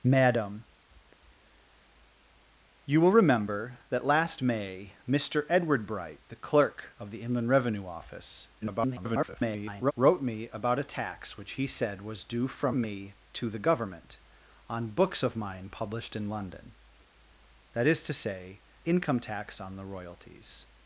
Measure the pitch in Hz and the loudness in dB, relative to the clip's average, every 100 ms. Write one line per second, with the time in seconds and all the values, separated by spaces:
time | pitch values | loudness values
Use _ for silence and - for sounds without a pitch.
0 | 123 131 127 117 104 104 - _ _ - | 6 6 6 4 -2 -10 -16 _ _ -20
1 | _ - - _ _ _ _ _ _ _ | _ -20 -20 _ _ _ _ _ _ _
2 | _ _ _ _ _ _ _ _ - 151 | _ _ _ _ _ _ _ _ 2 6
3 | 175 220 170 120 104 104 120 127 - 123 | 8 8 8 6 2 -4 -6 -12 -2 0
4 | 131 147 165 - 127 113 98 92 98 - | 4 4 2 0 0 0 -4 -8 -12 -14
5 | - 143 - 151 147 175 165 135 104 104 | 0 0 2 -2 2 2 4 0 0 -6
6 | 82 76 _ - - 147 127 - - - | -6 -12 _ -16 2 4 4 -2 -16 -14
7 | 104 104 120 123 117 135 120 104 92 82 | -12 -8 -2 0 4 4 4 -2 -6 -10
8 | - - - - - _ 107 98 120 123 | -12 -14 -12 -14 -16 _ -4 0 -2 -2
9 | 101 113 120 - 117 104 104 101 127 120 | -2 -2 -2 -2 -4 -4 -8 -2 -2 6
10 | 135 175 131 110 113 110 120 123 135 - | 6 6 -2 -4 -8 -2 0 0 -2 -4
11 | 101 87 - - 101 - 135 - 113 98 | -6 -8 -14 -12 -10 -6 -4 -2 -4 -4
12 | 101 107 - 120 127 - 135 123 113 101 | -10 -12 -6 -2 -2 0 0 0 -2 -6
13 | 98 - _ - 117 107 123 147 107 82 | -12 -16 _ -6 -6 -2 0 0 -2 -8
14 | - - - - - - - 113 117 104 | -16 -20 -20 -20 -20 -20 -6 -4 -2 2
15 | - - 127 117 101 92 95 - 107 113 | 2 2 -2 -2 -6 -8 -12 -8 -6 -6
16 | - 110 104 107 95 - - - - - | -6 -6 -4 -6 -6 -12 -18 -20 -20 -20
17 | - _ _ _ - _ _ 117 131 160 | -20 _ _ _ -20 _ _ 2 4 2
18 | - 147 107 95 92 95 _ _ - 180 | 0 -2 -2 -6 -12 -18 _ _ 0 0
19 | 175 123 113 104 104 - 95 95 95 95 | 2 -2 -2 -8 -8 -10 -10 -10 -10 -10
20 | 90 90 82 82 - - - _ | -10 -14 -18 -14 -12 -12 -14 _